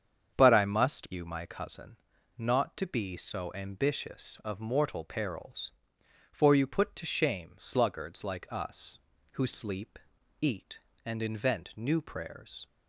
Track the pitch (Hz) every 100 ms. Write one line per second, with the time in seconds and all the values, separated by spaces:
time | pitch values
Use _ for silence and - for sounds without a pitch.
0 | _ _ _ - 131 110 101 104 123 -
1 | - 92 85 82 87 - 90 - 101 110
2 | _ _ _ - 117 127 147 - 185 120
3 | 98 92 - 98 87 98 98 98 143 139
4 | - - - - - 101 110 131 147 87
5 | 80 - 101 82 - - - _ _ _
6 | _ _ _ - 147 143 135 - 202 -
7 | - - 151 95 82 87 - 127 113 -
8 | 78 - 101 92 - 110 82 - - -
9 | _ _ _ - 127 - 107 95 104 -
10 | _ _ _ _ 151 104 _ - _ _
11 | - 113 110 110 127 101 85 - 120 160
12 | - - 82 - - - - _